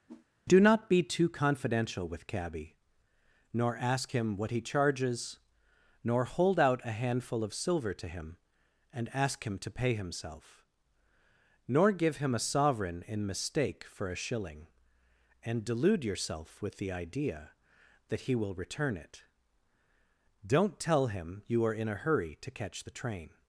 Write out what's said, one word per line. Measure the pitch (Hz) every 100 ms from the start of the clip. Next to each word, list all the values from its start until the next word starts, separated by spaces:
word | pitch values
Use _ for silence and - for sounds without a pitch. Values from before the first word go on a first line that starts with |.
| _ - _ _ -
Do | 180
not | 208 220 -
be | 180
too | - - 165
confidential | - 143 135 127 113 113 - 85
with | 82 -
cabby, | 98 87 80 78 _ _ _ _ _ _ _ _
nor | 113 120 117
ask | 123 131 -
him | 123 113 98
what | 107
he | 117
charges, | 117 147 143 127 127 117 - - _ _ _ _ _ _
nor | 117 120
hold | 120 - 180 175
out | 139 127
a | 120
handful | 107 127 123 - 120
of | 107
silver | - - 175 110
to | - 87
him | 87 80 85 _ _ _ _ _
and | 123 110
ask | 135 139 -
him | 110 95
to | -
pay | - 127
himself, | 110 90 - 85 76 - - _ _ _ _ _ _ _ _ _ _ -
nor | 135 202
give | 180 165 139
him | 143
a | 117 -
sovereign | 143 147 113 92 87 95
in | 107 101
mistake | 95 - 156 120 -
for | - - 95
a |
shilling, | 87 - 120 90 76 78 _ _ _ _ _ _ _
and | 117 117
delude | 110 117 165 220
yourself | 117 90 - 80 78 -
with | 101 -
the | 98
idea | 90 85 131 143 76 78 _ _ _ _ _ _
that | 110 -
he | 123
will | 101
return | 90 90 - 147 90
it. | - - _ _ _ _ _ _ _ _ _ _ _ _ 98
Don't | 147 208 -
tell | 165 156 131
him | 101 80 98 -
you | 117
are | 113
in | 110 110
a | 101
hurry | 160 143 82 71
to | -
catch | - 101 -
the | -
train. | - 123 98 78 _